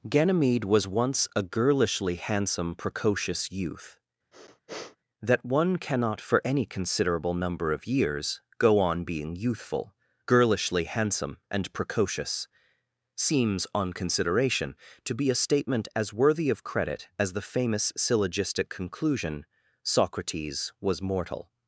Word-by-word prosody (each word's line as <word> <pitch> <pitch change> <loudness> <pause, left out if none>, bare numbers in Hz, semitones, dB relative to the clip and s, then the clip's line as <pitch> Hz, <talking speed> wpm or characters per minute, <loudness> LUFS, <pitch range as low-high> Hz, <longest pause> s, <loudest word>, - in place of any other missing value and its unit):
Ganymede 145 - +4
was 100 0 +4
once 120 +7 +2
a 105 - +2
girlishly 110 -3 +2
handsome 95 -2 -1
precocious 90 -2 -1
youth. 90 -5 -8 1.3
That 125 +3 +3
one 155 +9 +2
cannot 120 -9 -1
for - - +2
any 130 +1 +1
considerable 90 -2 -1
number 90 -2 -2
of 75 - -3
years 90 - 0 0.2
go 105 -1 +6
on 85 -2 +1
being 80 0 -6
youthful, 115 +3 -4 0.3
girlishly 105 -8 +4
handsome, 110 +1 -2
and - - -2
precocious, - - -2 0.7
seems 110 - +2
on 95 -3 -1
consideration 85 - +1 0.3
to - - -2
be 140 -1 -1
a 130 - +3
statement 135 -5 +1
as 110 -2 -2
worthy 150 +5 +4
of - - 0
credit - - -4
as 100 -3 +1
the 105 0 -5
famous 115 -4 0
syllogistic 100 -7 +1
conclusion, 90 - -3 0.4
"Socrates 75 -3 -1
was 95 -2 -1
mortal." 95 -2 -4
105 Hz, 120 wpm, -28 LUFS, 90-125 Hz, 1.3 s, go